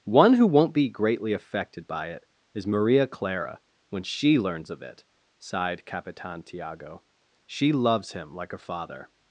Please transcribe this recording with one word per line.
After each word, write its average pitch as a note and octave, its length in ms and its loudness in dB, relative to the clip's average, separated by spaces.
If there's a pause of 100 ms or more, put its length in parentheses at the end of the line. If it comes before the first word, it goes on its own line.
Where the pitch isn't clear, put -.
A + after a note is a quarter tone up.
"One D3+ 300 8
who A#3+ 140 6
won't D#3 260 4
be C#3+ 160 2
greatly G#2+ 420 -2
affected F#2+ 540 -6
by D#2+ 220 -8
it E2 180 -12 (300)
is G2 100 -8
Maria A2 400 4
Clara, F#2 540 -6 (320)
when G2 100 -6
she C#3+ 380 2
learns E2+ 320 -4
of D2 100 -10
it," B1+ 220 -18 (360)
sighed F2+ 460 -6
Capitan F2+ 560 -12
Tiago. D#2+ 640 -14 (420)
"She - 260 0
loves A#2 420 0
him D#2 200 -12
like F2+ 180 -12
a - 60 -12
father." E2+ 520 -10 (220)